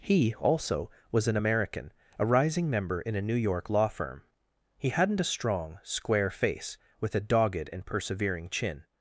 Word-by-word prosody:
He, 165 - +4
also, 160 +7 +1 0.2
was 115 -1 +2
an 110 -2 +3
American, 110 -1 0 0.3
a 105 - +2
rising 150 +7 +3
member 95 -6 -1
in 115 +1 -3
a - - 0
New 110 +4 -1
York 105 -5 0
law 105 +1 +4
firm. 70 -10 -7 0.5
He 135 -2 -1
hadn't 190 +7 +3
a 180 - +2
strong, 95 - -2
square 105 -3 +1
face, - - -2 0.2
with 110 -1 -3
a - - +4
dogged 105 -6 +2
and 90 +1 -8
persevering 95 -4 -3
chin. 90 - -3
105 Hz, 175 wpm, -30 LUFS, 95-120 Hz, 0.5 s, He